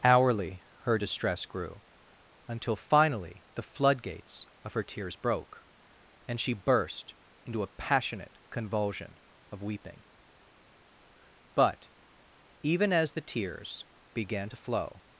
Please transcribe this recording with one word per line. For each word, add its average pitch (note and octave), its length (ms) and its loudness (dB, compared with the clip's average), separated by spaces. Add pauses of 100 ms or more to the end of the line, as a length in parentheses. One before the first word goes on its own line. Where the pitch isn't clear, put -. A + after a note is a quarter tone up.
Hourly A#2+ 600 6 (180)
her A#2 160 2
distress G#2 500 -2
grew, F2+ 360 -8 (640)
until A#2 300 -2
finally C3+ 680 2 (100)
the - 80 -6
floodgates B2+ 840 0 (160)
of G#2 100 -12
her A2 100 0
tears F#2+ 340 -8
broke, - 500 -4 (600)
and A#2+ 120 -4
she - 140 -2
burst A2 600 0 (300)
into A2 180 -4
a F#2+ 40 -2
passionate - 720 -2 (100)
convulsion G#2 720 -4 (320)
of G2 120 -10
weeping. G2+ 420 -8 (1500)
But, - 360 2 (760)
even F3 300 2
as D#3+ 200 2
the D#3 80 -4
tears - 640 -6 (280)
began G#2 360 -4
to A#2 80 -12
flow - 460 -4 (180)